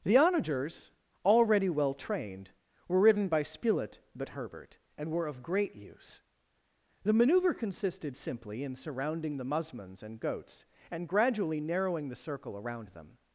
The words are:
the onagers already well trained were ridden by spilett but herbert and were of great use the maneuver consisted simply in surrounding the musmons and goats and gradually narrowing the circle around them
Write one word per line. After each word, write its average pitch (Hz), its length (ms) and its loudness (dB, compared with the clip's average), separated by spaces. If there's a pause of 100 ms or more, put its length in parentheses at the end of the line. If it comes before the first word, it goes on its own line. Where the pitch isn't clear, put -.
the 208 140 6
onagers 170 720 2 (320)
already 208 460 4
well 143 240 2
trained 107 580 -6 (360)
were 185 120 2
ridden 208 280 6
by 156 160 2
spilett 156 560 -2 (160)
but 151 140 -6
herbert 92 500 -10 (180)
and 160 140 -4
were 165 160 0
of 131 160 -8
great 196 320 -2
use - 480 -16 (800)
the 214 100 2
maneuver 302 400 4
consisted 180 640 -4
simply 117 480 -6
in 131 120 -4
surrounding 147 600 -4
the 127 80 -6
musmons 123 560 -6
and 110 180 -10
goats 113 460 -6 (240)
and 170 200 -6
gradually 196 500 2
narrowing 165 500 -2
the 123 60 -6
circle 131 420 -8
around 113 320 -6
them 90 320 -18 (160)